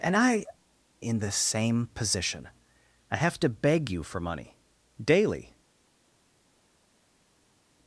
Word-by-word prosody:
And 175 +5 +2
I 235 -2 +5 0.6
In 115 -1 -2
the 105 -1 -4
same 115 +2 +2
position! 105 -4 -1 0.6
I - - 0
have 170 +2 +1
to - - +4
beg 145 - +1
you 85 -3 -4
for 95 - -8
money. 85 -5 -8 0.5
Daily! - - +3
115 Hz, 105 wpm, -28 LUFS, 100-165 Hz, 0.6 s, I